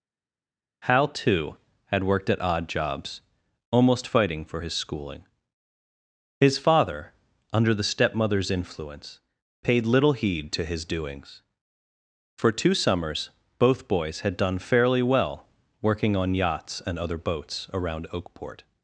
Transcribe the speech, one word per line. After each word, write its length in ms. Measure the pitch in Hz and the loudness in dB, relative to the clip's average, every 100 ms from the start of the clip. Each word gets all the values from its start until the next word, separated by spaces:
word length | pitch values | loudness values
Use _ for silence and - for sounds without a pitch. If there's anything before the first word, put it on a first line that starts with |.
| _ _ _ _ _ _ _ _ - | _ _ _ _ _ _ _ _ 0
Hal, 200 | 127 147 | 2 2
too, 480 | - - 90 73 - _ _ _ | -2 0 0 0 -10 _ _ _
had 100 | 98 | -2
worked 260 | 95 98 - | 2 0 0
at 120 | 104 | 0
odd 260 | 90 85 82 | 0 -2 -2
jobs, 540 | 85 76 69 - - _ _ _ _ _ | -4 -4 -4 -10 -16 _ _ _ _ _
almost 340 | 123 127 123 | 4 4 2
fighting 380 | - 117 98 78 | 2 2 2 -2
for 200 | 78 82 | -8 -8
his 120 | 85 | -6
schooling. 520 | - - 76 71 71 _ _ _ _ _ _ _ _ _ _ _ _ | -8 -6 -8 -8 -12 _ _ _ _ _ _ _ _ _ _ _ _
His 180 | 139 135 | 2 4
father, 540 | - 160 98 73 - _ _ _ _ | 4 4 2 -4 -12 _ _ _ _
under 220 | 110 113 | 2 2
the 100 | 104 | 2
stepmother's 640 | 104 - 120 110 110 101 90 | -2 0 0 2 0 0 0
influence, 720 | 92 87 - 73 73 - - _ _ _ _ | -2 -4 -10 -12 -12 -18 -20 _ _ _ _
paid 240 | - 120 113 | 0 2 4
little 280 | 127 147 | 4 4
heed 400 | 127 107 82 76 | 2 0 -2 -6
to 100 | - | -6
his 220 | 82 85 80 | -4 -6 -4
doings. 560 | 82 73 69 - - _ _ _ _ _ _ _ _ _ - | -6 -6 -10 -16 -20 _ _ _ _ _ _ _ _ _ 0
For 120 | 117 | 0
two 240 | 110 175 | 2 2
summers 560 | 190 - 92 80 73 - _ _ _ | 2 2 0 -2 -6 -10 _ _ _
both 320 | 120 131 - | 2 2 0
boys 320 | 92 78 - | -2 -2 -4
had 160 | 104 92 | -4 -2
done 200 | 95 92 | -2 -2
fairly 440 | - 123 123 127 | 0 2 4 2
well 440 | 123 131 80 71 _ _ _ _ | 2 2 0 -6 _ _ _ _
working 340 | 107 107 110 98 | 0 2 0 0
on 180 | 92 | 0
yachts 480 | 92 90 78 - - - | 0 0 -2 -8 -10 -8
and 120 | 82 | -6
other 200 | 82 82 | -6 -4
boats 500 | 92 80 - - - | -4 -6 -8 -12 -8
around 340 | 95 87 80 82 | -6 -4 -6 -8
Oakport. 480 | 90 - - 67 - _ _ | -10 -12 -16 -16 -16 _ _